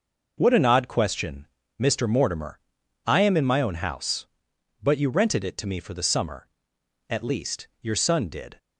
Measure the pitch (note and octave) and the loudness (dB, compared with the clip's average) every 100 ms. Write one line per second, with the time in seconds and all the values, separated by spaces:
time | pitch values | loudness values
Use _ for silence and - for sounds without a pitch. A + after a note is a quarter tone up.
0 | _ _ _ - G#3 A3+ B2+ B2 B2+ - | _ _ _ 0 4 6 6 4 2 0
1 | G#2 - E2+ C#2 C#2+ _ _ - C3 - | 0 -2 -6 -8 -16 _ _ -2 0 0
2 | A2+ A#2+ B2 E2 D2+ - _ _ _ _ | 0 2 2 0 -6 -12 _ _ _ _
3 | - C#3+ G#3 F3+ C3 C3+ A#2+ E2+ F#2 C#2 | 0 2 4 2 2 0 0 -2 -6 -6
4 | - - - _ _ _ _ _ A#2+ C#3+ | -8 -8 -10 _ _ _ _ _ -2 0
5 | C#3+ C#3+ A3+ G#2 F#2+ - G2+ F#2 - F2 | 0 0 0 0 -4 -6 -6 -6 -6 -6
6 | - C#3 E2 C2 _ _ _ _ _ _ | -2 -2 -2 -8 _ _ _ _ _ _
7 | _ A2 A#2+ A#2+ - - - _ A2+ G#2+ | _ -6 -4 -4 -6 -10 -14 _ -4 -2
8 | - E3+ F#2 D#2 B1 - _ | 0 0 -2 -8 -12 -18 _